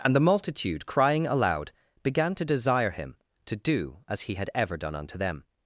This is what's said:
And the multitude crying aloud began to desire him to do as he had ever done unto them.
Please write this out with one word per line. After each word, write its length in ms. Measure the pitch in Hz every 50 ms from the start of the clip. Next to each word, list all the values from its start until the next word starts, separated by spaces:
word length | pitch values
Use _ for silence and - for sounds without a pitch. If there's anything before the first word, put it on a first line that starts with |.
And 140 | - 131 131
the 40 | 139
multitude 640 | 151 170 196 202 - - 151 - - 95 80 76 -
crying 420 | - - 143 135 139 151 156 165
aloud 440 | 135 131 135 113 92 82 76 73 - _ _ _ _ _ _ _
began 320 | 135 135 160 156 175 190
to 100 | - 175
desire 460 | 147 151 131 113 135 127 127 117 101
him 240 | 87 - 73 65 - _ _ _ _ _ _
to 100 | - 113
do 420 | 104 _ 156 156 110 78 67 67 87 - -
as 120 | 101 -
he 140 | - - 98
had 140 | 92 98 - -
ever 220 | 127 113 90 90
done 180 | 76 - 76 76
unto 220 | 73 76 - -
them. 260 | 92 98 92 82 69 - _ _ _ _